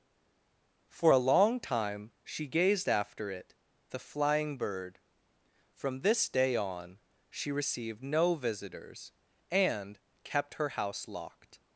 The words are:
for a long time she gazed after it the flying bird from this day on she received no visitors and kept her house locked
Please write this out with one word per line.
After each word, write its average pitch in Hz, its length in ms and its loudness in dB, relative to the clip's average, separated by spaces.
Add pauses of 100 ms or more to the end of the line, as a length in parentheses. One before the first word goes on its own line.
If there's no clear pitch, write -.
(880)
for 160 240 6
a 135 80 8
long 180 400 4
time 107 540 -4 (100)
she - 240 -8
gazed 175 420 2
after 104 400 0
it 92 240 -10 (380)
the 127 80 -8
flying 147 580 -2
bird 95 420 -6 (760)
from 131 260 -4
this 208 280 2
day 131 260 2
on 92 460 -4 (280)
she - 220 -6
received 117 500 -4
no 160 340 2
visitors 98 760 -6 (400)
and 113 480 -2 (240)
kept - 320 -2
her 147 140 -2
house 104 380 -4
locked 87 520 -12 (160)